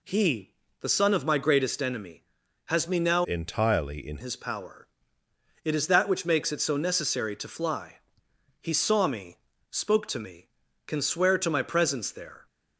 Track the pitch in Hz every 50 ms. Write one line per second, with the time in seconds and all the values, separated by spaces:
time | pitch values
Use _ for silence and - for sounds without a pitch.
0 | _ - 185 214 214 170 127 107 92 _ _ _ _ _ _ _ - 127 - -
1 | 202 202 208 170 127 156 151 143 131 151 143 139 135 120 - - 139 127 127 113
2 | 101 87 82 - _ _ _ _ _ _ _ _ _ - 156 170 - 165 185 175
3 | 170 170 170 175 180 - 87 85 80 - - - 110 113 110 82 76 71 73 76
4 | - 73 76 78 117 127 - - - 123 113 104 92 90 - - - _ _ _
5 | _ _ _ _ _ _ _ _ _ _ _ _ _ 160 151 151 143 - 185 180
6 | - 202 185 - - 170 165 156 - - 151 143 - - 147 143 160 180 175 -
7 | 151 - - 127 113 107 104 104 - 110 - - 160 165 151 101 87 80 - -
8 | _ _ _ _ _ _ _ _ _ _ _ _ - 165 165 - - - 214 214
9 | 190 156 123 104 92 87 - _ _ _ _ _ _ _ - - - - 214 214
10 | 214 - - 120 107 95 87 82 _ _ _ _ _ _ _ _ _ - 156 147
11 | 131 - - 165 180 185 190 185 - 170 156 139 120 - - 170 170 156 139 123
12 | - - - - 85 80 78 - - _ _ _ _ _ _